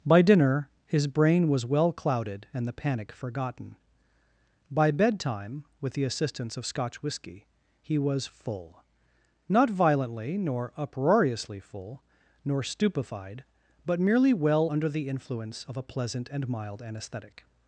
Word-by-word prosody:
By 165 +4 +9
dinner, 145 -8 +6 0.2
his 150 -4 +2
brain 155 +4 +4
was 140 -4 +2
well 150 +7 +3
clouded 115 -11 -3
and 120 -2 -3
the 120 - -5
panic 125 -7 -4
forgotten. 130 -1 -7 1.0
By 155 +2 +4
bedtime, 145 - 0 0.2
with 135 -3 -5
the 140 - 0
assistance 125 -3 -3
of 125 - -8
Scotch 125 -3 -5
whiskey, 105 -9 -8 0.3
he 155 -1 -1
was 140 -3 -1
full 90 -4 -11 0.7
not 235 +4 +6
violently 145 - +1
nor 125 - -3
uproariously 135 - +1
full, 95 0 -14 0.4
nor 140 -1 -1
stupefied, 130 - -3 0.4
but 175 0 0
merely 240 +8 +5
well 155 -6 +3
under 155 +1 0
the 150 -2 -4
influence 125 -3 -7
of 130 - -10
a 130 - -5
pleasant 125 -1 -6
and 140 -2 -4
mild 105 -3 -7
anesthetic. 110 - -11
135 Hz, 140 wpm, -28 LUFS, 120-155 Hz, 1.0 s, By